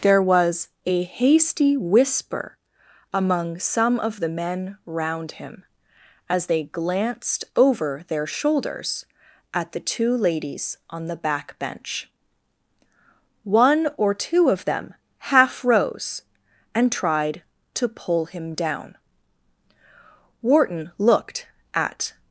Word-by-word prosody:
There 195 Hz, -1 st, +6 dB
was 175 Hz, -2 st, +3 dB, 0.2 s
a 180 Hz, -1 st, +1 dB
hasty 285 Hz, -, +4 dB
whisper 260 Hz, +5 st, +1 dB, 0.6 s
among 180 Hz, -3 st, 0 dB
some 235 Hz, +5 st, +2 dB
of 225 Hz, -3 st, -4 dB
the 165 Hz, -, 0 dB
men 180 Hz, +4 st, -5 dB
round 165 Hz, -1 st, -4 dB
him, -, -, -14 dB, 0.6 s
as 180 Hz, 0 st, 0 dB
they 160 Hz, -3 st, 0 dB
glanced 180 Hz, +10 st, -2 dB
over 165 Hz, -, +3 dB
their 155 Hz, -3 st, -3 dB
shoulders 295 Hz, -, -2 dB, 0.5 s
at -, -, -3 dB
the -, -, -4 dB
two 235 Hz, +1 st, 0 dB
ladies 165 Hz, -, -2 dB
on 165 Hz, 0 st, -8 dB
the 170 Hz, -1 st, -5 dB
back 150 Hz, -3 st, -4 dB
bench. -, -, -7 dB, 1.3 s
One 260 Hz, +10 st, +5 dB
or 205 Hz, -1 st, +2 dB
two 340 Hz, +12 st, +3 dB
of -, -, -2 dB
them -, -, -3 dB, 0.4 s
half 260 Hz, -1 st, +6 dB
rose, 245 Hz, -2 st, +1 dB, 0.5 s
and 245 Hz, +2 st, +3 dB
tried 155 Hz, -6 st, -1 dB, 0.3 s
to 245 Hz, -2 st, 0 dB
pull 170 Hz, -7 st, -2 dB
him 165 Hz, -2 st, -9 dB
down. 160 Hz, -1 st, -4 dB, 1.5 s
Wharton 180 Hz, -, +3 dB
looked 235 Hz, -, +2 dB, 0.3 s
at -, -, -2 dB
185 Hz, 115 wpm, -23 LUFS, 165-245 Hz, 1.5 s, There